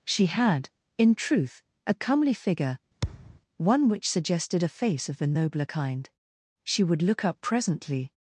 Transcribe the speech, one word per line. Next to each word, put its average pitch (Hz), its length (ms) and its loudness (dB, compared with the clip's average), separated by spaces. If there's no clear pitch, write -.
She - 200 2
had, 170 440 0
in 226 180 6
truth, - 480 -2
a 165 60 0
comely 285 400 0
figure, 143 460 -2
one 240 320 2
which 208 200 -2
suggested 175 540 -2
a 165 60 0
face 196 400 -2
of 143 100 -8
the 147 80 -2
nobler 151 400 0
kind. 135 440 -6
She - 200 -2
would 165 200 2
look 208 220 0
up - 160 -2
presently. 147 720 -2